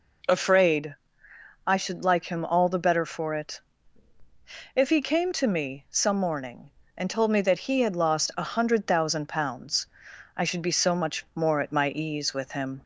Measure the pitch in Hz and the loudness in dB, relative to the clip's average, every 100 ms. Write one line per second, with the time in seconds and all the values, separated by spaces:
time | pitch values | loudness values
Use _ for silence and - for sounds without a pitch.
0 | _ _ - 180 - 190 180 151 147 143 | _ _ 0 0 4 6 6 2 -4 -14
1 | _ _ - - - _ - 190 - 170 | _ _ -20 -20 -20 _ -2 -2 -2 -2
2 | 175 175 - 170 160 175 180 180 175 170 | 2 2 0 -6 0 2 4 2 2 2
3 | 160 - 156 151 151 - _ _ - - | -2 -6 -4 -4 -8 -16 _ _ -20 -20
4 | _ - - - - - - - 269 311 | _ -20 -20 -20 -20 -20 -4 0 4 2
5 | - 320 359 359 240 175 139 135 _ - | 2 0 0 0 0 0 -4 -8 _ -2
6 | 214 202 185 147 127 117 147 _ _ - | 0 0 0 -2 -6 -12 -20 _ _ -8
7 | 180 220 220 214 196 175 - 269 226 175 | -4 0 2 4 2 0 0 0 0 2
8 | 165 156 - - 160 - 233 233 - 170 | 2 2 -2 -4 -4 -2 2 0 2 0
9 | 156 156 147 160 143 127 - - - - | 2 -2 -4 -2 -4 -4 -6 -6 -6 -18
10 | - - - - 175 175 170 - 180 175 | -20 -20 -14 -4 -4 -2 -2 0 2 2
11 | 156 - - 170 160 151 147 147 143 - | -2 -4 -8 0 2 2 0 0 0 -2
12 | 160 147 143 135 131 143 135 135 | -4 -4 -4 -6 -6 -6 -6 -6